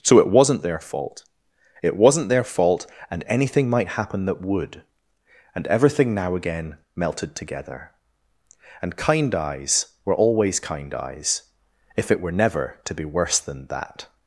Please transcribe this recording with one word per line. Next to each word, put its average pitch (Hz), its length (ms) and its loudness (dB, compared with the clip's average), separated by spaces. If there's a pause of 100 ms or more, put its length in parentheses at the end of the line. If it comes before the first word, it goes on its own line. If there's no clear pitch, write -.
So 123 160 8
it 90 80 6
wasn't 127 360 4
their 85 160 -4
fault, - 440 -10 (580)
it 85 140 0
wasn't 123 340 6
their 123 140 2
fault, 87 440 0 (220)
and 87 180 -6
anything 131 420 2
might 120 200 2
happen 98 360 -4
that 95 160 -2
would, 92 420 -4 (720)
and 87 120 -6
everything 127 460 4
now 90 220 -2
again 82 420 -6 (180)
melted 85 400 -4
together, 69 560 -12 (920)
and 87 140 -6
kind 156 380 0
eyes 71 540 -4 (180)
were 98 100 2
always 107 440 2
kind 71 340 -8
eyes 65 500 -6 (520)
if - 160 -2
it 85 100 2
were 87 100 -4
never 87 520 -2
to - 100 -10
be 80 120 -8
worse 80 340 0
than 67 280 -10
that! - 400 -10 (200)